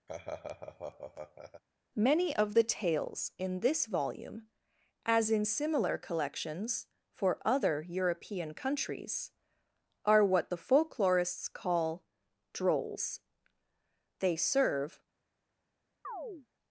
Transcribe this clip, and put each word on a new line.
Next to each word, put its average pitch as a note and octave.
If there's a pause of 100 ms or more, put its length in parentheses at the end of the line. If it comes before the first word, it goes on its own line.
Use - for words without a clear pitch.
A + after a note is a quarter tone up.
(2000)
Many D4+
of G#3
the A3+
tales -
in F#3
this C4
volume, F#3+ (580)
as A3+
in G#3+
similar G#3+
collections E3 (260)
for -
other G#3
European F3
countries, - (760)
are G#3+
what F#3
the F3
folklorists F#3+
call E3+ (480)
Drolls. D3+ (960)
They F3+
serve D#3+ (1700)